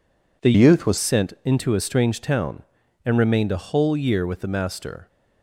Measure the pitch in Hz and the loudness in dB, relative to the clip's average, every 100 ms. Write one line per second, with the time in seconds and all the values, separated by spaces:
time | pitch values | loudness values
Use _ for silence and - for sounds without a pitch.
0 | _ _ _ _ 123 104 131 170 - 98 | _ _ _ _ 2 6 6 6 2 -2
1 | - 117 95 - 131 131 135 101 - 127 | 0 -2 -2 -6 -2 -2 0 -2 -2 -2
2 | 120 113 - 135 76 52 _ _ _ _ | -2 -2 -4 -4 -4 -10 _ _ _ _
3 | 127 117 113 113 104 92 - 147 151 151 | -2 0 2 0 0 -4 -4 -2 0 -2
4 | 139 98 90 90 98 98 92 - - - | -2 -2 -2 -6 -6 -4 -4 -8 -14 -16
5 | - _ _ _ | -20 _ _ _